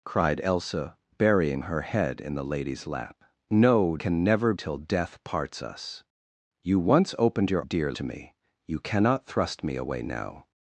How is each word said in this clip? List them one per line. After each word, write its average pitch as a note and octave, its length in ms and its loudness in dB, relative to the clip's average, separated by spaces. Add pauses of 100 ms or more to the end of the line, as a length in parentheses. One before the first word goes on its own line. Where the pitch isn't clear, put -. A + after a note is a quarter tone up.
cried D#2+ 400 2
Elsa, F2 520 -2 (220)
burying E2 460 4
her D#2+ 180 -4
head D2+ 380 -2
in C#2+ 160 -8
the C#2 80 -4
lady's C#2 440 -6
lap. C2+ 280 -8 (340)
'No, G#2+ 480 4
can E2+ 260 0
never A2 300 2
till E2 240 -6
death E2 460 -4
parts - 380 -6
us. - 420 -12 (600)
You F#2 160 2
once C3 400 4
opened A2+ 320 2
your E2+ 160 0
dear C#2+ 320 -2
to C2+ 100 -6
me; A#1+ 300 -10 (340)
you D#2 120 -4
cannot A2+ 460 2
thrust - 380 -4
me D2 120 -4
away B1+ 280 -6
now. G#1 440 -8 (240)